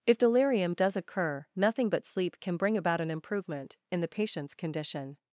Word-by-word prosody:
If 235 Hz, -1 st, +8 dB
delirium 240 Hz, -6 st, +5 dB
does 190 Hz, +3 st, +2 dB
occur, 165 Hz, -6 st, -2 dB
nothing 220 Hz, +4 st, +3 dB
but -, -, 0 dB
sleep 180 Hz, -3 st, -3 dB
can 180 Hz, -3 st, -3 dB
bring 200 Hz, +4 st, +2 dB
about 170 Hz, -3 st, +1 dB
an 165 Hz, 0 st, -2 dB
improvement 160 Hz, -4 st, -6 dB
in 180 Hz, -, 0 dB
the 165 Hz, -, -1 dB
patient's 165 Hz, -8 st, -3 dB
condition. 150 Hz, -3 st, -5 dB
180 Hz, 180 wpm, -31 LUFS, 160-210 Hz, -, If